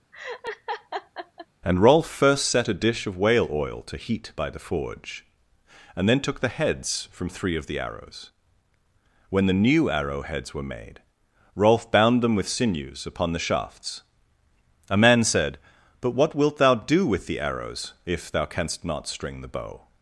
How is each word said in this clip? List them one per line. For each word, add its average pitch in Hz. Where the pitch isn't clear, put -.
And -
Rolf 143
first 139
set 120
a 107
dish 110
of 101
whale 104
oil 67
to -
heat -
by 73
the 71
forge, -
and 92
then 127
took 139
the 127
heads 90
from 90
three 87
of 76
the 71
arrows. -
When 98
the 95
new 120
arrow 71
heads 69
were 71
made, 57
Rolf 110
bound 117
them 117
with 95
sinews 76
upon 85
the 82
shafts. -
A 98
man 117
said: 78
"But 123
what 151
wilt 147
thou 131
do 151
with 92
the 71
arrows 60
if 85
thou 78
canst -
not 76
string 69
the 65
bow?" 55